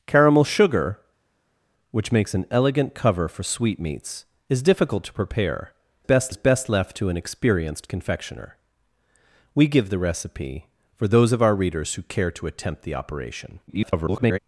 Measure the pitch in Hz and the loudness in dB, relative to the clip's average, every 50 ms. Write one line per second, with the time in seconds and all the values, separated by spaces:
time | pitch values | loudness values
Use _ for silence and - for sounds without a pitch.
0 | _ - - 147 147 151 147 147 143 - - - 208 180 127 90 69 78 104 _ | _ 4 4 6 8 8 8 6 4 4 4 4 4 4 4 0 -2 -2 -6 _
1 | _ _ _ _ _ _ _ _ _ _ _ _ _ _ _ _ _ _ - 110 | _ _ _ _ _ _ _ _ _ _ _ _ _ _ _ _ _ _ -4 -4
2 | 101 - 123 110 101 - - 92 92 _ 117 120 131 139 131 147 135 - - - | -2 0 0 0 0 0 -2 -4 -4 _ 0 2 2 2 0 0 -2 -2 -6 0
3 | - 117 92 87 85 78 - - 92 - - - 117 110 95 - 85 78 71 - | 0 0 2 2 -2 -4 -4 -8 -8 -8 -4 -2 -2 -2 -2 -4 -6 -6 -6 -8
4 | - - - - - _ _ _ _ _ 135 127 131 180 185 - 175 139 113 95 | -10 -14 -16 -16 -18 _ _ _ _ _ -4 0 2 2 2 2 0 -2 -2 -6
5 | - - - - 101 - - 117 101 82 62 - - - _ _ _ _ _ _ | -6 -8 -8 -8 -8 -4 -2 -4 -2 -2 -4 -6 -10 -14 _ _ _ _ _ _
6 | _ - 131 131 127 - 90 - - 131 131 123 - - 107 95 92 - - - | _ 2 2 2 2 -2 -12 -2 2 2 2 2 0 -2 -2 -2 -2 -4 -6 -6
7 | 104 95 87 87 - - - _ - 123 104 87 80 78 76 - - - - 90 | -4 -4 -4 -4 -6 -10 -10 _ 0 0 2 2 0 -4 -8 -10 -10 -10 -10 -8
8 | - - 90 - - - - 58 50 - - _ _ _ _ _ _ _ _ _ | -4 -6 -6 -6 -8 -14 -14 -16 -16 -18 -20 _ _ _ _ _ _ _ _ _
9 | _ _ _ _ _ _ _ _ _ _ _ 147 151 151 143 135 107 95 101 90 | _ _ _ _ _ _ _ _ _ _ _ 2 2 4 4 2 2 2 -2 -2
10 | 90 87 85 - - 95 _ - 76 67 67 71 - _ _ _ _ _ _ _ | 0 -2 -2 -4 -8 -12 _ -10 -10 -10 -10 -12 -14 _ _ _ _ _ _ _
11 | 120 101 110 117 120 110 123 113 117 107 104 98 95 90 80 80 78 - - - | 2 4 6 6 6 4 4 4 4 4 4 2 0 -2 -2 -4 -6 -6 -8 -10
12 | 90 _ - 113 95 85 - - - 78 - - - 87 76 - - 85 73 65 | -12 _ -4 -2 -2 -2 -4 -6 -10 -10 -10 -8 -8 -8 -8 -8 -8 -8 -8 -8
13 | 65 - 78 71 64 57 - - - - - 90 _ - - 98 110 - - 85 | -8 -8 -10 -10 -10 -12 -12 -14 -16 -18 -20 -20 _ -8 -4 -4 -2 -2 -2 -2
14 | 82 78 95 - 123 113 92 95 _ | -2 -2 -2 0 0 0 0 0 _